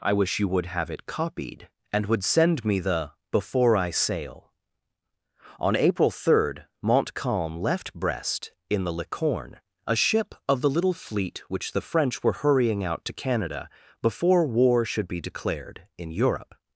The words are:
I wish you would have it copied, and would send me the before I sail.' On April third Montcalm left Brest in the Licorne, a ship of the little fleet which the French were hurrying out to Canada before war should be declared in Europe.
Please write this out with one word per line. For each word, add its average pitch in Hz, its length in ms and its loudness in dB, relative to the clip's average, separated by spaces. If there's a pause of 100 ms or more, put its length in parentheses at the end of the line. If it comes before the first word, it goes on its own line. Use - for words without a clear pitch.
I 98 100 2
wish 101 260 0
you 101 80 2
would 90 180 2
have 85 240 -4
it 78 160 -8
copied, - 640 -8 (240)
and 104 140 0
would 107 160 0
send 165 420 2
me 104 140 2
the 82 320 -2 (200)
before 117 460 4
I 90 140 0
sail.' 78 600 -4 (1080)
On 101 160 2
April 143 340 4
third 82 560 0 (160)
Montcalm 104 800 0
left 135 340 -4
Brest 82 580 -6 (160)
in 98 160 0
the 90 100 -2
Licorne, 85 680 -4 (260)
a 113 100 0
ship - 380 0 (160)
of 135 120 2
the 143 80 2
little 170 240 0
fleet - 560 -4
which - 240 -6
the - 140 -2
French 147 360 0
were 110 180 0
hurrying 123 420 2
out 85 220 -4
to - 80 -8
Canada 87 560 -4 (320)
before 170 460 4
war 120 380 4
should 104 220 -2
be 87 140 -6
declared - 640 -6 (120)
in 85 100 -6
Europe. 92 460 -2 (200)